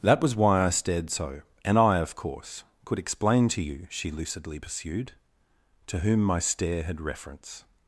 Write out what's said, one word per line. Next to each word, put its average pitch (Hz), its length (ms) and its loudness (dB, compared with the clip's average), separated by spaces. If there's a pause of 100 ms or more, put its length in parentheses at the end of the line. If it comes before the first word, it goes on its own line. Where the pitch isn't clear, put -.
That 117 200 4
was 139 140 0
why 98 300 6
I 90 60 4
stared 85 380 -2
so, 73 320 -8 (220)
and 101 140 4
I 107 220 6
of 80 160 -2
course - 480 -10 (220)
could - 140 -4
explain 113 500 2
to 110 120 -2
you," 73 280 -6
she - 200 -8
lucidly 76 500 -8
pursued, 80 560 -8 (760)
"to - 120 -4
whom 107 240 4
my 92 160 2
stare 85 440 -2
had 80 180 -6
reference." - 640 -12 (220)